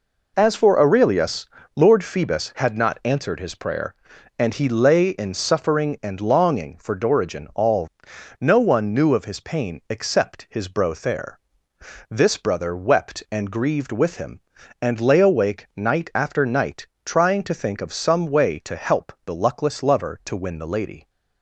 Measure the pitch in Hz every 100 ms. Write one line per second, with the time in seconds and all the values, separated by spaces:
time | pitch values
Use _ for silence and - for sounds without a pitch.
0 | _ _ _ - 214 - 214 185 147 233
1 | 196 92 82 - - - _ - 175 220
2 | - 185 165 78 - - 135 107 113 -
3 | 117 139 - 80 90 - 90 78 78 _
4 | _ - _ - 117 - 139 113 131 170
5 | 185 - 101 90 - 160 - 151 151 143
6 | 104 95 104 143 175 123 73 76 - 98
7 | 113 139 87 76 76 - 113 107 82 _
8 | - - - - 131 220 220 120 104 113
9 | 156 117 107 98 - 160 101 76 _ 113
10 | - 190 - - - 113 95 104 90 80
11 | 127 104 - - _ _ _ _ - -
12 | - 113 190 - 107 87 87 90 98 131
13 | - - - 107 101 113 135 151 135 110
14 | 170 - 67 60 _ _ - _ 123 113
15 | 120 156 196 139 101 101 _ - 107 151
16 | 165 113 143 - 131 135 85 - - _
17 | - 165 180 202 190 170 107 101 - -
18 | - 170 165 143 117 78 - 87 - 131
19 | - - - 85 113 - 147 - 135 135
20 | 85 82 - 101 90 82 80 107 104 78
21 | _ _ _ _